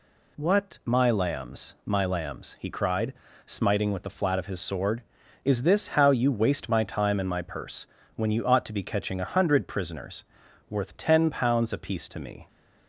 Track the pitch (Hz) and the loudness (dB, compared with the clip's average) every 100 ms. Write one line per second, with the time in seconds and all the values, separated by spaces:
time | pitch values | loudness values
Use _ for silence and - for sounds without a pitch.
0 | _ _ _ - 151 202 202 - - 127 | _ _ _ -6 2 2 0 -10 0 4
1 | 123 110 90 73 62 67 - - - 101 | 4 4 0 -2 -6 -8 -8 -8 -2 0
2 | 95 90 76 65 - - 95 - 95 90 | 2 0 -4 -8 -12 -8 -8 -2 0 0
3 | 120 - - - - - 107 101 104 98 | -2 -6 -20 -20 -10 0 2 2 0 -2
4 | 98 - 95 92 92 90 - 92 98 117 | -6 -4 -2 -2 -2 -2 -2 0 0 -2
5 | - _ _ _ - 123 139 202 - - | -6 _ _ _ 0 2 4 2 2 4
6 | 143 131 131 107 113 143 - 113 107 - | 4 6 2 2 2 0 0 0 0 0
7 | 104 101 95 90 87 - - - - _ | 0 2 0 -4 -6 -10 -6 -6 -6 _
8 | _ - 110 107 113 127 - 107 92 104 | _ -4 0 0 2 2 2 -6 -2 -4
9 | - 92 90 185 180 143 98 104 87 78 | -2 -4 0 0 4 2 2 -4 -4 -6
10 | 53 - - _ - _ _ 104 92 - | -10 -14 -14 _ -20 _ _ -4 -4 -6
11 | - 160 160 - 123 117 117 95 - 90 | 2 4 4 0 0 2 0 -4 -4 -4
12 | - 85 64 50 - _ _ _ | -4 -6 -10 -12 -18 _ _ _